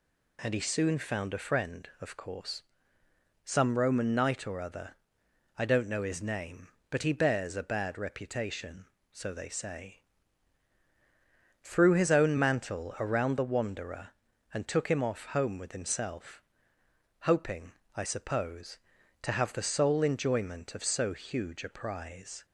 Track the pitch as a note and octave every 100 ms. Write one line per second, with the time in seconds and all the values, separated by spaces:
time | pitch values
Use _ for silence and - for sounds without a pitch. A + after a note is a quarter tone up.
0 | _ _ _ - A2+ G#2 - - D#3+ D#3
1 | - A2 G2 G2 - C3+ F2 F2 - -
2 | - - - F#2 - - _ _ _ _
3 | _ _ _ _ - D3 B2+ A#2+ B2+ B2+
4 | A#2 A#2 C3 B2+ G#2+ F#2 F2+ F#2 F#2 -
5 | _ _ _ _ _ - A2+ B2+ G#2 G#2+
6 | G2 F2+ G#2 G#2 E2+ F2+ F#2 _ _ -
7 | D#3 C#3 D#3 G#2+ F#2 F#2+ F2+ A2 F#2+ F2+
8 | G2+ - G2 B2 G#2+ - E2+ F2+ F#2 _
9 | _ - G2+ E2+ F2 - G#2 E2+ F#2+ -
10 | _ _ _ _ _ _ _ _ _ _
11 | _ _ _ _ _ _ - - F3 F3
12 | E3+ D3+ D#3 D3 C#3 C3 - F#2 F2 -
13 | G#2+ A2+ B2+ C3+ B2+ B2 A2 F#2+ F2+ F2+
14 | F#2+ _ _ _ _ A2 - E3 - D#3
15 | A#2+ G2+ - C#3+ C3 F#2+ F2+ F#2+ F2+ -
16 | G#2+ D#2 - - _ _ _ _ _ _
17 | _ _ - E3 - F2 E2+ _ _ -
18 | G2 - - C3 E2+ E2+ - - _ _
19 | _ _ - A2 A#2+ - - - C#3+ D3+
20 | D3+ C3+ C3+ B2 F#2 F2 E2 - - -
21 | A2 F2+ - C3 F#2 D#2+ F#2 - A2+ F#2+
22 | E2 F2+ F#2+ - -